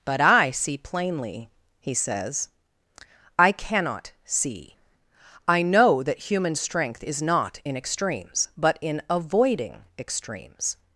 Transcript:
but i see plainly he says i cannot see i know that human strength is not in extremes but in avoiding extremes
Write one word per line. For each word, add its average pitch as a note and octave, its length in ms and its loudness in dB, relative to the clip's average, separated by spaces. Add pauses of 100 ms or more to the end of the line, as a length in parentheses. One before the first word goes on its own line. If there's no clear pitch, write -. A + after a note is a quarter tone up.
but C3+ 160 0
i D3+ 300 6
see C#3+ 260 -4
plainly C3+ 720 -6 (300)
he C#3 140 -6
says A2+ 560 -4 (880)
i F3+ 140 8
cannot E3+ 600 -4 (140)
see F#2+ 500 -6 (720)
i F3 140 4
know F3+ 420 6
that - 260 -4
human F#3 260 0
strength D3 480 -4
is D3 200 -6
not D#3 420 -2
in C3+ 140 -6
extremes B2+ 800 -4
but D#3 240 2
in D3+ 280 -4
avoiding F3 760 -2 (160)
extremes - 760 -10 (200)